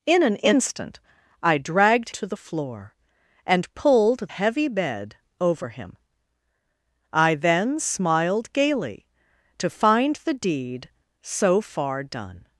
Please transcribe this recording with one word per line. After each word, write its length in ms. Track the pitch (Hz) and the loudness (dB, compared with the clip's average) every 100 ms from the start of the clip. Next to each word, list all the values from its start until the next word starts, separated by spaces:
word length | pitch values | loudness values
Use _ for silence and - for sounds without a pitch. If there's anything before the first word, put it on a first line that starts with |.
In 180 | - 349 | 4 4
an 140 | 277 202 | 4 2
instant 600 | - 285 - - 82 - _ _ _ _ | 2 2 0 -8 -12 -14 _ _ _ _
I 140 | 170 151 | 0 0
dragged 520 | 139 170 208 233 233 | 0 2 4 4 -2
to 140 | - 196 | -10 -10
the 100 | 208 | -10
floor, 580 | - 160 139 110 101 _ _ _ _ _ | -8 -6 -6 -10 -16 _ _ _ _ _
and 280 | - 180 - | 0 0 0
pulled 540 | - 294 247 208 254 - | 0 4 6 4 0 -6
heavy 420 | - 208 240 302 | -2 -2 0 -4
bed 480 | 196 165 107 104 - _ _ | -2 -4 -6 -10 -16 _ _
over 300 | 180 165 160 | -2 -2 -8
him. 260 | - 90 - _ _ _ _ _ _ _ _ _ _ _ | -12 -16 -18 _ _ _ _ _ _ _ _ _ _ _
I 220 | 156 160 | 2 2
then 460 | 151 170 170 226 302 | 4 2 2 0 -4
smiled 720 | - - 175 160 170 208 - | -6 -2 0 2 2 -2 -4
gaily, 540 | 277 285 277 135 - _ _ _ _ _ - | 0 0 0 -6 -10 _ _ _ _ _ -6
to 120 | 175 | -6
find 460 | - 214 220 277 302 | 2 4 4 2 -2
the 180 | - | -4
deed 560 | 269 190 143 123 123 - _ _ _ | -4 -2 -4 -6 -12 -14 _ _ _
so 400 | - - 202 190 | -12 -2 2 2
far 420 | - - 139 135 | -2 -6 -4 -6
done. 420 | 139 127 98 90 - | -8 -10 -10 -14 -20